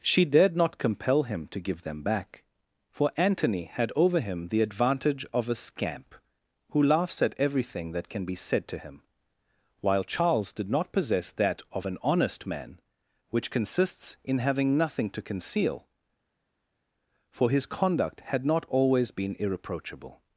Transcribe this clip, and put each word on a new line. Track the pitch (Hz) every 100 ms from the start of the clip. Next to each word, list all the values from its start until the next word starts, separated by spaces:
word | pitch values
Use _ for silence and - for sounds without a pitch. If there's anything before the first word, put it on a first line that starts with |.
She | - -
dared | 165 143 190
not | 170 165 -
compel | 123 104 - 143
him | 123 95 78
to | 98
give | 90 85
them | 80 76
back, | 78 107 - - _ _ _ _ _
for | - 147 -
Antony | 185 190 135 95
had | 82 - 113
over | - 180 175
him | 104 87 85
the | 110
advantage | 107 101 123 135 151 139 139
of | 123 117
a |
scamp, | 117 - - 92 69 - - _ _ _ _ _
who | 151
laughs | 143 156 180 -
at | 113 -
everything | 143 139 120 95 82
that | 85 -
can | 107
be | 90
said | 90 - 113 -
to | 82
him, | 78 69 _ _ _ _ _ _ _ _
while | 101 98
Charles | 95 - 170 127 98
did | - 98
not | 135 180
possess | 202 135 95 -
that | - 101 - -
of | 98
an | 95 92
honest | 131 175 123 - 98
man, | 78 62 - _ _ _ _ _
which | 117 -
consists | 127 107 - 185 - - -
in | - 131
having | 127 135 135 143
nothing | 160 - 107
to | -
conceal, | - 98 - 214 170 71 _ _ _ _ _ _ _ _ _ _ _ _ _ _ _
for | - 120
his | 139 -
conduct | - 190 165 82 -
had | - 131 135
not | 160 -
always | 131 135 127 117
been | - 98 -
irreproachable. | 104 92 - 85 - 69 69 - _